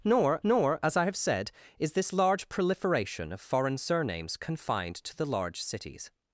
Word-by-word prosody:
Nor 235 Hz, +2 st, +4 dB
nor, 210 Hz, -, +3 dB
as 155 Hz, +1 st, +3 dB
I 175 Hz, -, +5 dB
have 200 Hz, +1 st, -1 dB
said, 95 Hz, +2 st, +1 dB, 0.3 s
is 155 Hz, -1 st, 0 dB
this 190 Hz, +2 st, 0 dB
large 190 Hz, 0 st, +3 dB
proliferation 175 Hz, -, -1 dB
of 95 Hz, -, -10 dB
foreign 135 Hz, +3 st, 0 dB
surnames 125 Hz, -, -1 dB
confined 100 Hz, -, -4 dB
to -, -, -9 dB
the 155 Hz, -, -2 dB
large 95 Hz, -, -3 dB
cities. -, -, -6 dB
155 Hz, 170 wpm, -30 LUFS, -, 0.3 s, I